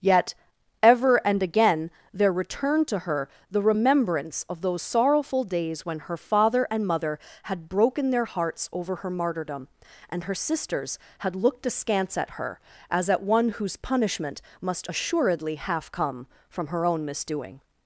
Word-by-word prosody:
Yet, 185 -2 +5 0.5
ever 245 +2 +8
and 200 -1 +2
again, 170 -4 +3 0.2
there 200 0 +3
returned 285 - 0
to 200 - -1
her 150 -6 -3 0.2
the 205 +1 +2
remembrance 215 - +3
of 175 -2 -7
those 180 -2 -1
sorrowful 265 - +2
days 170 - -4
when 165 -2 -5
her 170 +2 -7
father 220 +7 +3
and 220 -2 -1
mother 160 -3 -1 0.2
had 175 -5 -6
broken 250 - +2
their 240 -2 +2
hearts 170 -6 -3
over 180 +1 -5
her 185 +1 -6
martyrdom, 165 -6 -4 0.4
and 175 0 -5
her 195 +1 -4
sisters 315 +10 -2 0.2
had 190 -2 -3
looked 245 +6 +1
askance 195 -6 -1
at - - -2
her - - -7 0.3
as 180 +2 0
at 190 -2 +3
one 225 +4 +3
whose 205 -3 -4
punishment 205 - -2 0.2
must 185 -2 -4
assuredly 170 - 0
half 165 0 -4
come 130 -3 -4 0.2
from 175 -4 -5
her 170 +2 -2
own 170 -3 +1
misdoing. 145 -1 -6
185 Hz, 160 wpm, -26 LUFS, 165-225 Hz, 0.5 s, ever